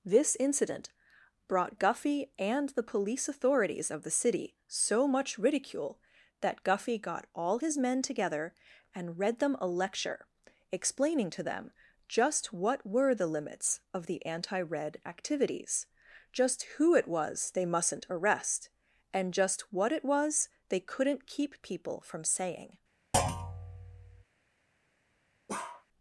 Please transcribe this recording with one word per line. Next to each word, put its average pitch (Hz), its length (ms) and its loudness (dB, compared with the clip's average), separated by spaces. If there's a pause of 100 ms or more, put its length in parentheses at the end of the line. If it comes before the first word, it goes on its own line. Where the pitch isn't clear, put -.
This 226 360 6
incident 262 500 0 (580)
brought 185 320 0
Guffey 277 600 2
and 262 300 0
the - 140 -2
police 220 460 -2
authorities 254 640 0
of 151 100 -8
the - 80 -10
city - 460 0 (120)
so 240 400 2
much 269 300 0
ridicule 226 640 -2 (420)
that - 220 -2
Guffey 202 340 0
got 180 380 -8
all 180 240 0
his 302 200 -2
men 254 240 2
together 170 540 -4 (400)
and 175 240 -8
read 220 220 0
them 285 180 2
a 185 80 -2
lecture, - 600 -2 (440)
explaining 254 600 0
to 180 120 -8
them 98 300 -6 (340)
just - 460 2
what 208 340 0
were 254 260 4
the 170 140 2
limits - 540 -2 (120)
of 175 140 -4
the - 180 -4
anti 165 360 -4
Red 151 440 -4
activities, - 840 -2 (460)
just 254 300 2 (140)
who 330 180 6
it - 140 4
was 160 440 -2
they 185 120 0
mustn't 170 440 0
arrest, 180 600 0 (440)
and 185 220 0
just - 380 2
what 196 180 2
it - 140 -2
was 285 440 2 (200)
they 190 120 0
couldn't 262 460 0
keep - 340 -4
people - 420 -8
from 160 200 -10
saying. - 560 -4 (3250)